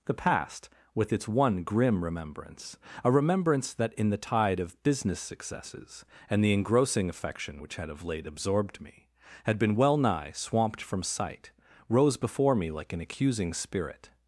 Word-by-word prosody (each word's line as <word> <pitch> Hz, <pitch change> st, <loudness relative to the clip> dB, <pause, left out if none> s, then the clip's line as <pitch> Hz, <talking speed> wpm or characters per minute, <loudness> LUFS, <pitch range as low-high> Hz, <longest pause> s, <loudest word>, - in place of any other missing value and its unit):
The -, -, 0 dB
past, -, -, 0 dB, 0.3 s
with 110 Hz, +1 st, 0 dB
its 110 Hz, -, -2 dB
one 110 Hz, -5 st, +3 dB
grim 110 Hz, -2 st, +2 dB
remembrance 80 Hz, -3 st, -9 dB, 0.3 s
a 125 Hz, -, +5 dB
remembrance 150 Hz, -2 st, +3 dB
that 115 Hz, -1 st, -2 dB
in 110 Hz, -1 st, +1 dB
the 100 Hz, -, +1 dB
tide 105 Hz, -4 st, +1 dB
of 90 Hz, 0 st, -7 dB
business 125 Hz, -, +1 dB
successes -, -, -11 dB, 0.3 s
and 105 Hz, 0 st, +3 dB
the 105 Hz, -, +5 dB
engrossing 105 Hz, +1 st, +3 dB
affection 80 Hz, -2 st, -8 dB
which -, -, -11 dB
had 80 Hz, -, -8 dB
of 75 Hz, +4 st, -14 dB
late 80 Hz, -2 st, -6 dB
absorbed 95 Hz, +6 st, -2 dB
me, -, -, -20 dB, 0.3 s
had 110 Hz, -2 st, 0 dB
been 105 Hz, -1 st, +3 dB
well 140 Hz, +5 st, +5 dB
nigh 100 Hz, -, +1 dB
swamped 115 Hz, -1 st, -1 dB
from 95 Hz, -3 st, -5 dB
sight -, -, -4 dB, 0.4 s
rose 130 Hz, +3 st, +5 dB
before 135 Hz, +2 st, +2 dB
me 85 Hz, -7 st, -1 dB
like 75 Hz, +3 st, -9 dB
an 85 Hz, -, -5 dB
accusing 105 Hz, -3 st, -1 dB
spirit. -, -, -5 dB
105 Hz, 170 wpm, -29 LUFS, 90-125 Hz, 0.4 s, a